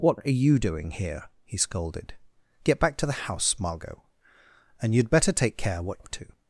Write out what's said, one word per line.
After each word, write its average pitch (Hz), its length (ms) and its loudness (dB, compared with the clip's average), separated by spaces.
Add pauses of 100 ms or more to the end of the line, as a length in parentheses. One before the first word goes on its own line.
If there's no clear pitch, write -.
"What - 240 0
are 139 60 2
you 135 260 4
doing 82 320 -2
here?" 80 400 -8 (160)
he - 120 -10
scolded. - 580 -6 (480)
"Get 147 160 4
back 156 180 0
to - 80 0
the - 240 -6
house, - 300 -2
Margot, 82 420 -6 (800)
and 110 140 2
you'd 120 160 4
better 160 200 6
take - 260 0
care 87 260 -2
what 92 180 -8
up - 140 -20
to." - 200 -14 (200)